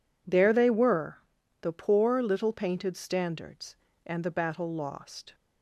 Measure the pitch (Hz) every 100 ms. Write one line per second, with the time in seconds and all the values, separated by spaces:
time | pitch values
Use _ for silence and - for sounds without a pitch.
0 | _ _ - 180 202 226 247 214 247 175
1 | 147 - _ _ _ _ 170 165 - 208
2 | 226 254 233 196 220 220 190 180 196 180
3 | - 185 175 160 76 - - - _ _
4 | - 170 170 170 165 156 170 160 143 -
5 | - - - _ _ _